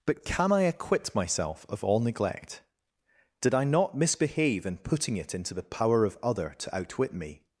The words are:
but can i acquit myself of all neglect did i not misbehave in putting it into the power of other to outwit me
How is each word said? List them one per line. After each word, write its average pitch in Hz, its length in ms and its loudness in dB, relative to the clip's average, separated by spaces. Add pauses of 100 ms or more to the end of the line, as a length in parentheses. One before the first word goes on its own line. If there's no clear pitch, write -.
but - 200 0
can 190 260 2
i 196 120 6
acquit - 500 0
myself 85 560 -2
of 101 140 -6
all 101 160 4
neglect 113 640 -2 (800)
did 123 120 4
i 131 100 2
not 147 340 2
misbehave 151 680 0
in 90 120 -4
putting 135 400 -2
it - 160 -6
into 92 200 -6
the 90 100 -6
power 113 420 2
of 98 160 -2
other 98 380 -2
to - 160 -8
outwit 92 380 -4
me 76 300 -10 (160)